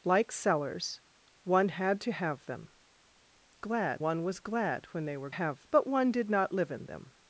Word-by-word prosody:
Like 190 +5 +4
cellars, 145 - 0 0.4
one 185 +2 +5
had 190 +3 0
to 240 - -1
have 160 - -3
them, - - -9 0.9
glad 205 -8 -2
one 165 +1 0
was 185 0 -3
glad 220 -4 -2
when 165 -3 -6
they 145 -2 -5
were 140 +1 -9
have, 155 -5 -4
but 300 -3 +6
one 260 -2 +3
did 235 -3 -1
not 195 -2 +3
live 180 -3 0
in - - -8
them. - - -14
185 Hz, 180 wpm, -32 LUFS, 160-215 Hz, 0.9 s, but